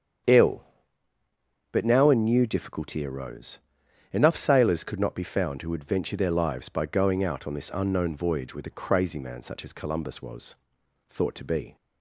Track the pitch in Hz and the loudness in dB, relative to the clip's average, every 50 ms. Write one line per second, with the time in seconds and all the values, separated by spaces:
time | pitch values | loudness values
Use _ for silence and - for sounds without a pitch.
0 | _ _ _ _ _ - 123 123 101 69 50 53 _ _ _ _ _ _ _ _ | _ _ _ _ _ 6 8 8 8 6 2 -4 _ _ _ _ _ _ _ _
1 | _ _ _ _ _ _ _ _ _ _ _ _ _ _ - 107 87 113 117 131 | _ _ _ _ _ _ _ _ _ _ _ _ _ _ -2 0 2 4 6 6
2 | 139 151 135 117 110 110 120 127 123 113 - 90 - - - - 76 - - 82 | 8 6 6 4 4 4 4 4 2 2 0 -4 -4 -4 -8 -8 -8 -6 -6 -6
3 | 71 69 65 67 65 60 58 57 57 - - - _ _ _ _ _ _ _ _ | -6 -4 -6 -8 -8 -10 -12 -14 -14 -16 -16 -16 _ _ _ _ _ _ _ _
4 | _ _ - 104 131 160 165 - - - 139 131 123 104 87 80 - - - 92 | _ _ 0 4 4 4 2 2 2 4 4 6 6 4 2 0 -2 -6 -4 -4
5 | 101 90 - - 90 - - 101 92 76 69 69 - 82 85 80 71 - 95 95 | -4 -4 -4 -6 -10 -4 -2 -2 -2 -2 -4 -6 -6 -6 -6 -6 -4 -2 -2 -2
6 | 82 - - 90 98 90 85 85 85 78 65 65 - - _ 80 78 76 - 98 | -2 -4 -2 -2 0 0 2 0 0 -2 -2 -6 -10 -6 _ -4 -4 -2 0 0
7 | 95 98 95 92 95 87 73 69 - 76 73 73 69 - - 92 98 98 95 92 | 2 2 2 0 -2 -2 -4 -6 -6 -6 -6 -6 -6 -6 -4 -2 -2 0 2 2
8 | 87 85 78 73 85 87 82 71 65 64 - 71 67 - _ - - - - 92 | 0 0 -2 -2 -2 0 0 -2 -4 -8 -10 -10 -10 -10 _ -12 -2 0 2 2
9 | 95 85 - 76 65 64 62 62 60 - - - - 71 - - - 78 78 80 | 2 0 -4 -8 -8 -8 -10 -10 -10 -12 -12 -10 -10 -12 -12 -8 -6 -4 -4 -4
10 | 80 - - - - 60 58 58 - - - _ _ _ _ _ _ _ _ _ | -4 -6 -8 -10 -12 -12 -12 -12 -12 -14 -16 _ _ _ _ _ _ _ _ _
11 | _ _ - - 160 - - - 135 135 85 78 - 107 _ _ _ _ _ _ | _ _ -4 -2 -2 -2 -2 -8 -4 -2 -2 -2 -2 -8 _ _ _ _ _ _